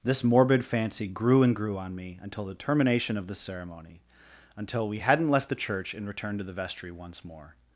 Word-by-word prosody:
This 130 +2 0
morbid 125 +1 +6
fancy 110 -3 -2
grew 120 +8 +4
and 120 -2 +4
grew 105 -1 -4
on 95 -1 -9
me 90 -1 -12
until 100 +1 -9
the 95 0 -10
termination 120 -3 +1
of 95 -3 -7
the 100 - -9
ceremony, 90 -3 -11 0.6
until 105 +2 -4
we 105 +1 -6
hadn't 155 +7 +4
left 135 -1 +2
the - - -2
church 95 -3 -4
and 105 -1 -9
returned 105 0 -6
to - - -6
the 95 0 -12
vestry 95 -1 -8
once 85 0 -14
more. 80 -4 -18
105 Hz, 210 wpm, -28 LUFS, 95-120 Hz, 0.6 s, morbid